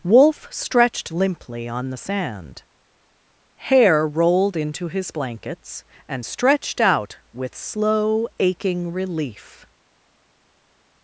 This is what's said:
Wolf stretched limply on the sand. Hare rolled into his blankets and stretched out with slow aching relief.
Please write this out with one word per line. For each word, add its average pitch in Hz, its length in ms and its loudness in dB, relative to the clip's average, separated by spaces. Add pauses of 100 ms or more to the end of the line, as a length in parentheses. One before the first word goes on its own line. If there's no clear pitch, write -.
Wolf 262 480 6
stretched - 600 0
limply 160 560 -4
on 123 220 -4
the 131 80 -8
sand. 117 680 -6 (920)
Hare 180 520 4
rolled 175 480 2
into 151 320 -4
his 185 240 -6
blankets 123 760 -8 (220)
and 127 200 -8
stretched - 560 -2
out 151 380 0 (140)
with 127 220 -8
slow 214 720 -2 (140)
aching 180 500 -2
relief. 170 760 -6 (1400)